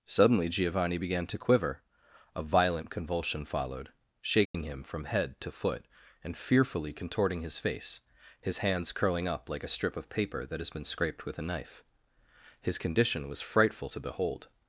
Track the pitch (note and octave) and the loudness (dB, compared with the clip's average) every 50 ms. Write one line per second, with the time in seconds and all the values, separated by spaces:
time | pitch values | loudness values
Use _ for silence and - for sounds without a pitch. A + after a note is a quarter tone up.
0 | _ - - - G2+ A#2 B2 G2 E2 E2+ F2 G2 F2+ E2+ E2+ F#2+ F2 F2 F2 F2 | _ 0 6 8 8 8 8 4 4 2 0 0 0 2 2 2 0 2 0 -2
1 | F#2+ F2 F#2 F2+ F2 - - - - - B2+ A2+ E2+ C#2 C2+ - _ _ _ _ | -2 0 0 -2 -2 -4 -6 -4 4 4 4 4 4 -2 -4 -6 _ _ _ _
2 | _ _ - - - _ _ - D#2+ D2+ E2 F2+ F2+ F2+ E2+ D#2+ D#2+ D#2 - - | _ _ -20 -20 -20 _ _ -8 -4 4 4 6 6 6 2 -2 -6 -6 -8 -8
3 | E2 D#2 F2 E2+ E2 - - D#2 C#2+ - - D2+ C2+ B1+ C2 C2 C2+ - _ _ | -4 -2 -2 -2 0 -2 -4 -4 -4 -4 -2 -2 -2 -2 -6 -8 -10 -12 _ _
4 | _ _ _ _ - - - A2 G2+ - - E2+ D2+ D2+ C#2+ C2+ C2+ - - D#2+ | _ _ _ _ -6 2 4 4 4 4 0 -6 -6 -6 -8 -8 -8 -8 -8 -8
5 | D2 - - G#2 F2 C#2 C2 _ - - - - - F#2+ B1+ A#1 - _ _ - | -6 -2 0 0 0 -2 -6 _ -10 -10 -8 -2 -2 -2 -2 -2 -8 _ _ -20
6 | - - - _ - D#2 - - - - C3 C3 C3 - - F2 D2 D2+ - - | -20 -20 -20 _ -10 -8 -8 -8 0 4 4 4 4 4 0 -4 -4 -4 -6 -6
7 | F#2 E2+ - - G2+ F#2 F2+ E2+ E2 D#2+ - - - G2+ - - - - - - | -8 -4 0 2 2 2 0 -2 -4 -4 -6 -2 -2 -2 -2 -2 -4 -4 -4 -6
8 | _ _ _ _ - - - _ - G2 F2+ - - G2 F#2+ F2+ F2 - - - | _ _ _ _ -20 -20 -20 _ -2 -2 0 2 2 2 2 2 0 -2 0 2
9 | G#2+ F#2+ F2 E2+ F2+ F2+ D#2+ D2 - - D2+ C#2+ - - - - - F2+ - E2 | 2 2 2 2 0 0 -2 -4 -4 -6 -6 -4 -2 -4 -2 0 0 -2 -2 -4
10 | D2+ _ - A2 G#2 - - B1 B1+ - E2 D#2 E2 - - D#2 D2+ - - - | -10 _ -2 -2 -2 -2 -2 -6 -6 -4 -6 -6 -6 -6 -6 -4 -4 -4 0 0
11 | E2+ D#2+ - - - - - - D#2 E2+ F2 D2+ - - - - _ _ _ _ | -2 -2 -2 -6 -8 -8 -6 -6 -4 -4 -4 -4 -6 -10 -16 -20 _ _ _ _
12 | _ _ _ _ _ _ _ - - - - _ - F#2 F2 - - F2+ D#2+ A2+ | _ _ _ _ _ _ _ -20 -20 -20 -20 _ -2 -2 -2 0 -2 0 2 2
13 | A#2+ - - D#2 C#2 C#2 C#2 - - - - A2 A2 G#2+ - - - - - - | 2 2 0 -2 -4 -4 -6 -6 -6 2 4 4 4 4 2 -4 -8 -8 -8 -6
14 | B2+ - - - F#2 E2+ B1+ - - - _ _ _ | -8 -6 -2 0 -2 -2 -2 -6 -12 -20 _ _ _